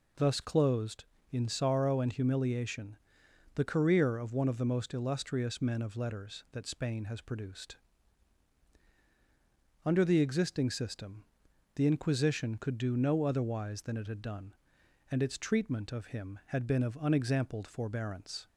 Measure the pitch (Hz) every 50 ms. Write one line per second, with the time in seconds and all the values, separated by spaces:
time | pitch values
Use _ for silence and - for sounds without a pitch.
0 | _ _ _ - 143 143 135 - - - - 160 147 135 127 113 110 110 - -
1 | - _ _ _ _ _ - 123 117 113 - - 139 131 135 135 135 139 135 131
2 | 127 123 - - 131 127 135 135 131 123 120 120 120 110 - - 104 101 107 _
3 | _ _ _ _ _ _ _ _ - - _ - 139 - - 160 151 160 180 180
4 | 156 123 113 117 120 110 117 131 135 131 123 117 127 120 123 123 120 - - 127
5 | 120 127 139 135 - - - 127 120 120 - - 131 120 117 113 117 107 101 117
6 | 120 117 110 101 98 107 - - - _ - 120 110 - - _ 131 120 113 110
7 | 107 101 117 110 - - 123 110 107 95 95 - - - - - _ _ _ _
8 | _ _ _ _ _ _ _ _ _ _ _ _ _ _ _ _ _ _ _ _
9 | _ _ _ _ _ _ _ _ _ _ _ _ _ _ _ _ _ 156 170 185
10 | 185 170 180 160 147 135 127 165 180 - _ - 131 123 - - 127 104 - -
11 | 107 98 101 107 - _ _ _ _ _ _ _ _ _ _ - 139 147 151 147
12 | - 165 147 123 143 156 143 - - 113 110 110 - 139 127 110 127 123 123 120
13 | 127 143 156 160 151 143 131 135 123 113 113 110 104 104 104 101 - - 113 110
14 | 104 107 113 101 107 113 104 101 95 101 - _ _ _ _ _ _ _ _ _
15 | _ _ 139 127 135 135 - - - - 220 220 214 - 131 110 104 - 120 117
16 | 104 - - 113 98 95 98 104 _ - - 135 123 117 135 127 123 120 113 -
17 | 151 151 156 143 123 117 135 135 127 - - 110 101 - - - 117 107 107 117
18 | 113 107 98 87 - - - - - _ _